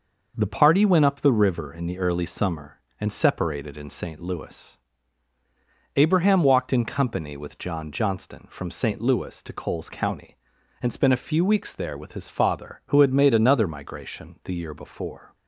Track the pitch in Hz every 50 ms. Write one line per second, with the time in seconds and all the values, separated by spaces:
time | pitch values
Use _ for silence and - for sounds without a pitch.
0 | _ _ _ _ _ _ _ 110 107 101 - - 147 151 165 196 208 202 180 160
1 | 147 139 139 - - 143 120 107 104 98 85 85 76 71 76 85 85 87 90 92
2 | 92 90 87 87 87 - - - - 95 85 76 73 - - _ _ _ _ _
3 | 107 107 - - - 147 - - 92 82 76 71 71 73 71 76 73 73 - -
4 | - 85 80 76 85 90 90 80 - - - - - - - _ _ _ _ _
5 | _ _ _ _ _ _ _ _ _ _ _ _ _ _ _ _ _ _ _ 135
6 | 151 160 180 180 165 202 196 185 160 135 131 127 - - 139 123 117 - - -
7 | 135 117 - 90 78 73 73 71 73 71 - _ - 90 85 80 78 78 76 -
8 | 113 101 95 92 - - - - - _ - - 95 87 - - - 113 - -
9 | 113 127 131 98 76 71 - - - - - - - - 90 82 78 - - -
10 | 110 101 90 76 73 - _ _ _ _ _ _ _ _ _ _ - 123 - -
11 | - 131 127 - - - 151 160 180 196 214 208 - - - - 90 80 73 71
12 | 76 - - 98 - - - - 120 98 87 - 85 - - - _ - - 143
13 | 143 131 131 139 143 143 120 110 110 123 143 127 107 87 80 73 71 - - 73
14 | 69 - - - 78 78 85 _ _ - 92 87 82 78 73 - - - - -
15 | 95 82 65 62 - - _ _ _